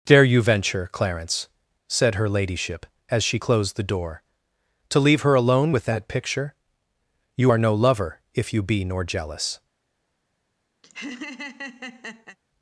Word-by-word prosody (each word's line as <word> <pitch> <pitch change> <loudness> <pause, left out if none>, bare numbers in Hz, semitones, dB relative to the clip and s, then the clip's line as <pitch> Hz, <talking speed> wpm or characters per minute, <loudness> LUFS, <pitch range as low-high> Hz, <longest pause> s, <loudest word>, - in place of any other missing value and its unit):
"Dare 140 -2 +10
you 125 -2 +5
venture, 100 -5 0
Clarence," 85 -3 -3 0.4
said 115 - +2
her 110 +2 -1
ladyship, 95 -4 -4 0.2
as 115 -3 +1
she 110 - +1
closed 110 -5 0
the 110 - -4
door, 90 -5 -6 0.7
"to - - +3
leave 145 +1 +4
her 140 -1 +4
alone 130 +5 +3
with - - 0
that 110 -1 -3
picture? 135 +2 -4 0.8
You 125 0 +4
are 115 -2 +5
no 110 -2 +2
lover, 105 -8 +1
if - - -4
you 110 -3 -1
be 100 -1 -2
nor 95 0 -5
jealous." 85 -4 -5
110 Hz, 135 wpm, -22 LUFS, 95-125 Hz, 0.8 s, Dare